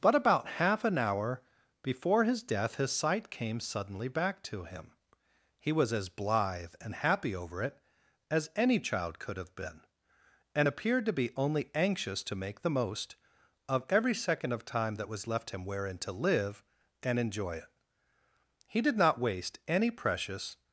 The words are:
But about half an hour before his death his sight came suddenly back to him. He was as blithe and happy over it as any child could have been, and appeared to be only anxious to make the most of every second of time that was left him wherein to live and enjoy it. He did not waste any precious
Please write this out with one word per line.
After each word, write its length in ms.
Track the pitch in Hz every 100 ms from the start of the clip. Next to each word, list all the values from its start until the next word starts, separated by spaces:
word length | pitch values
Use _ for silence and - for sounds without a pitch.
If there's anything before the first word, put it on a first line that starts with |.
But 140 | -
about 420 | 285 240 175 - -
half 260 | 175 208
an 140 | 220 165
hour 460 | 110 101 110 131 _ _ _ _
before 420 | 131 127 170 214
his 180 | 226 247
death 320 | - 104 110
his 160 | - 131
sight 380 | - 151 202 -
came 300 | - 113 117
suddenly 480 | - 107 98 98 127
back 360 | 143 185 190
to 220 | - 98
him. 280 | 82 82 78 _ _ _ _ _ _ _
He 120 | 151
was 220 | 156 120
as 160 | 110 92
blithe 640 | - 101 110 98 90 85 -
and 140 | 113
happy 400 | - 151 196 127
over 260 | 92 87 87
it 160 | 123 - _ _ _ _ _
as 200 | 160 151
any 240 | - 254 226
child 400 | - 101 85 80
could 180 | - 92
have 180 | 85
been, 260 | - 90 - _ _ _ _ _ _ _
and 120 | 147
appeared 400 | 147 139 214 254
to 80 | 220
be 180 | 156 120
only 340 | - 143 151 -
anxious 480 | 151 190 185 - 98
to 120 | -
make 260 | 95 95 -
the 80 | 165
most 480 | 139 107 104 - - _ _ _ _ -
of 180 | 131 127
every 260 | 202 247
second 380 | - - 160 139
of 120 | 120
time 300 | - 117 110
that 140 | 104 101
was 180 | 107 -
left 240 | 113 -
him 140 | 95
wherein 320 | 92 98 98 92
to 120 | -
live 520 | 92 175 147 101 104 _ _ _ _
and 160 | 127 123
enjoy 380 | 117 104 92 82
it. 100 | - _ _ _ _ _ _ _ _ _ _
He 140 | 139
did 160 | 294 117
not 220 | 165 -
waste 400 | 120 92 - - -
any 240 | 175 233
precious 680 | 233 107 87 - 98 - - _